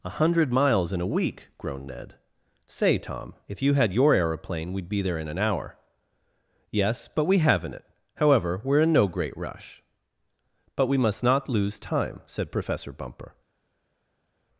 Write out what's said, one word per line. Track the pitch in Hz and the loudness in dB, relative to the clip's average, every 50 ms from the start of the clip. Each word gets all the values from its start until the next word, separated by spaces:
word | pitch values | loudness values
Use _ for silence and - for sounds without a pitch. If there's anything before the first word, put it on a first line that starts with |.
| - | -8
"A | 90 | -10
hundred | - - 156 165 170 170 160 131 | 0 2 2 2 4 2 2 4
miles | 120 131 143 139 120 98 87 85 | 4 2 4 4 4 4 2 2
in | 95 87 | 0 -2
a | 87 | 0
week!" | 98 131 196 196 131 - - - _ _ | 0 0 0 -2 -2 -4 -6 -20 _ _
groaned | - - 82 67 67 69 | -8 -6 -6 -6 -6 -8
Ned. | 67 64 60 55 - - _ _ _ _ _ _ _ _ _ _ | -10 -10 -10 -12 -14 -16 _ _ _ _ _ _ _ _ _ _
"Say, | _ - - 214 190 131 | _ -6 0 2 2 2
Tom, | 92 - - 69 58 55 62 - _ _ | 0 -2 -6 -8 -8 -8 -12 -16 _ _
if | - 101 - | -12 -6 -2
you | 135 139 143 | 0 2 2
had | 143 123 101 90 | 2 2 2 2
your | 113 135 151 135 | 2 4 4 4
aeroplane | 98 85 82 80 78 - - 90 80 80 87 95 | 4 2 2 0 -4 -4 -6 -4 -4 -4 -4 -4
we'd | 98 90 87 | -6 -4 -2
be | 104 101 | -2 -2
there | 92 92 85 | 0 0 -2
in | 80 80 | -2 -4
an | 78 76 | -4 -4
hour." | 90 104 110 98 73 50 - - _ _ _ _ _ _ _ _ _ _ _ _ _ _ _ _ _ _ _ | -2 -2 -2 -2 -2 -4 -8 -14 _ _ _ _ _ _ _ _ _ _ _ _ _ _ _ _ _ _ _
"Yes, | - 104 98 104 117 - - | -2 0 0 0 -2 -4 -10
but | - _ 156 151 | -6 _ -2 0
we | 175 196 | 2 2
haven't | 190 156 151 104 85 85 73 60 | 4 4 4 2 2 0 -6 -10
it. | - _ _ _ _ _ _ _ | -10 _ _ _ _ _ _ _
However, | - 156 151 139 110 85 85 90 98 120 | 2 4 4 4 4 4 0 -4 -4 -2
we're | 131 139 147 | 0 2 2
in | 160 165 160 | 4 4 4
no | 135 104 | 4 4
great | 92 80 90 80 67 - | 4 2 -2 -4 -4 -4
rush." | - 87 65 - - - - - - _ _ _ _ _ _ _ _ _ _ _ _ _ _ _ _ _ _ _ | -8 -8 -8 -8 -12 -16 -20 -20 -20 _ _ _ _ _ _ _ _ _ _ _ _ _ _ _ _ _ _ _
"But | - 135 | -2 0
we | 123 139 | 2 2
must | 131 123 110 101 - - | 2 2 2 0 2 2
not | 123 131 139 - - | 2 2 2 0 0
lose | 123 104 98 101 107 - | 0 0 0 0 -4 -8
time," | - - 160 143 98 64 52 - - | -8 -4 -2 -2 -2 -4 -6 -12 -16
said | - - - 92 78 | -10 -6 -6 -6 -2
Professor | - 110 92 - 82 76 - - 67 | -4 -4 -2 -2 -4 -4 -4 -12 -10
Bumper. | - 69 62 - - - - _ _ _ _ _ _ _ _ _ _ _ _ _ _ _ _ _ _ _ _ _ _ _ _ _ | -10 -10 -10 -10 -14 -18 -18 _ _ _ _ _ _ _ _ _ _ _ _ _ _ _ _ _ _ _ _ _ _ _ _ _